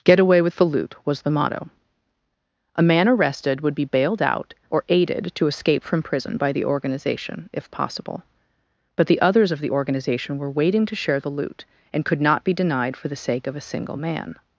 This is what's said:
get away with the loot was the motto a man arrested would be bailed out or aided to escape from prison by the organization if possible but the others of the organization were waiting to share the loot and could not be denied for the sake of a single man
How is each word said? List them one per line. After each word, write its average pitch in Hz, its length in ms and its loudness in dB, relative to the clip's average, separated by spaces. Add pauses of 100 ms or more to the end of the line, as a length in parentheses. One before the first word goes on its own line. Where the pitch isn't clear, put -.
get 180 160 8
away 185 220 6
with 170 140 0
the 180 100 4
loot 143 300 -2 (100)
was 143 160 -2
the - 80 -2
motto 147 400 -2 (1040)
a 170 60 2
man 170 260 4
arrested 143 540 0
would 147 140 0
be 147 100 -2
bailed 139 380 0
out - 320 -2 (160)
or - 180 -2
aided 175 480 0
to 160 120 0
escape 147 360 0
from 160 200 -2
prison - 340 -4
by 139 160 -2
the 131 100 -2
organization 139 880 -4
if - 180 -8
possible - 540 -8 (720)
but 165 120 2
the - 120 4
others 196 320 4
of 147 80 -4
the 147 120 -4
organization 135 640 -2
were 139 140 -6
waiting 175 340 2
to 214 100 -10
share 143 240 -2
the 143 120 -6
loot - 340 -8 (260)
and 151 140 -2
could 151 160 0
not 147 240 2
be 185 80 2
denied 135 420 0
for - 140 -8
the 143 60 -6
sake 131 300 -4
of 135 120 -6
a 143 40 -10
single - 360 -8
man 156 420 -6 (180)